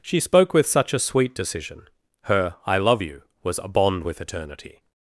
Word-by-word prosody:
She 175 - -1
spoke 185 +3 +4
with 155 -4 +5
such 140 -1 +2
a 140 - +1
sweet 130 0 0
decision. - - -7 0.4
Her 90 -4 0
'I 95 - +1
love 115 +1 +3
you!' 70 -5 -10 0.2
was - - -3
a 95 - -11
bond 95 -3 +1
with 85 -2 -8
eternity. 75 -3 -12
100 Hz, 190 wpm, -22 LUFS, 90-135 Hz, 0.4 s, with